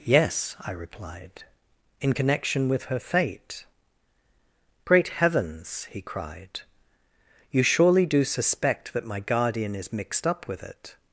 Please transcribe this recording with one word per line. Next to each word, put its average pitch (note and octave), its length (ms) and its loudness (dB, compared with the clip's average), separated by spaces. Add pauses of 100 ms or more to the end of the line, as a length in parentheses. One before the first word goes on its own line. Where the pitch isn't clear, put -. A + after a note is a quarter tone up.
"Yes," B2+ 580 2
I - 100 -8
replied, F2 720 -12 (560)
"in C3+ 140 2
connection C3+ 580 0
with C3 160 0
her B2+ 140 -4
fate." - 680 -4 (1200)
"Great F3+ 240 4
heavens!" F#2 800 -2
he G2+ 100 -8
cried. E2+ 600 -12 (920)
"You C3 120 4
surely F3+ 440 6
do C#3+ 180 4
suspect - 680 -2
that A#2 120 -2
my G#2 160 -6
guardian A2+ 540 0
is F#2+ 180 -8
mixed - 340 -4
up F3 200 -2
with F#2+ 160 -8
it?" - 320 -16 (180)